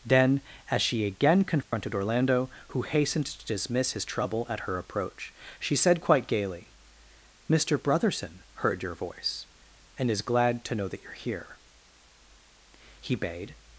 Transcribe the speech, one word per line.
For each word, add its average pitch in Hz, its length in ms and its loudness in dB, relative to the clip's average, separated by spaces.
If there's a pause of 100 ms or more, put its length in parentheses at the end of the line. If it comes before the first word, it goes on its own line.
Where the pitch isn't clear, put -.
Then, 131 360 6 (280)
as 123 120 0
she 110 240 0
again 147 380 4
confronted 131 500 -2
Orlando 123 560 2 (200)
who 127 120 -2
hastened 147 460 0
to - 180 -12
dismiss 120 480 -2
his 101 120 -6
trouble 110 440 -4
at 107 120 -4
her 92 160 -4
approach, - 560 -6 (260)
she - 160 -2
said 175 260 4
quite 139 240 4
gaily, 98 480 -4 (720)
"Mister 156 300 2
Brotherson 139 640 0 (120)
heard 98 280 0
your 90 120 -6
voice, - 520 -8 (520)
and 127 120 2
is 101 120 0
glad 120 420 2
to - 100 -4
know 101 140 -2
that - 140 -8
you're - 100 -16
here. - 460 -8 (1400)
He - 160 -2
bade 92 420 -6 (220)